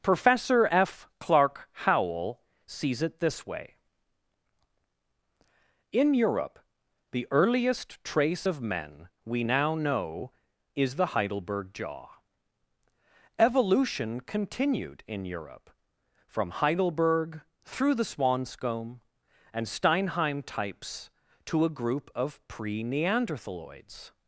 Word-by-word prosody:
Professor 240 +3 +5
F. 185 +2 +2
Clark 140 -4 +4
Howell 85 -1 +1 0.3
sees 140 +1 -3
it 165 0 -3
this 165 -4 -1
way. - - -9 2.2
In 280 +6 +5
Europe, 235 -5 +1 0.5
the 125 -1 -3
earliest 245 - +2
trace 155 +5 +1
of 180 -8 -1
men 85 -6 -6 0.2
we 120 +1 -2
now 135 +7 +2
know 140 - -2 0.4
is 135 -1 0
the 185 -1 +1
Heidelberg 100 -1 -2
jaw. - - -9 1.3
Evolution 225 - +3
continued 210 - -3
in 100 -3 -7
Europe, 85 -6 -11 0.6
from - - -3
Heidelberg 165 - +1 0.2
through 280 +2 +1
the 230 -6 -1
Swanscombe 125 -3 -2 0.5
and 115 0 -4
Steinheim 160 - +1
types 100 -5 -7 0.3
to 160 0 +2
a 165 - +2
group 130 -1 -4
of 140 +4 -4
pre 110 0 -6
neanderthaloids. 145 - -3
145 Hz, 100 wpm, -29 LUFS, 115-185 Hz, 2.2 s, Professor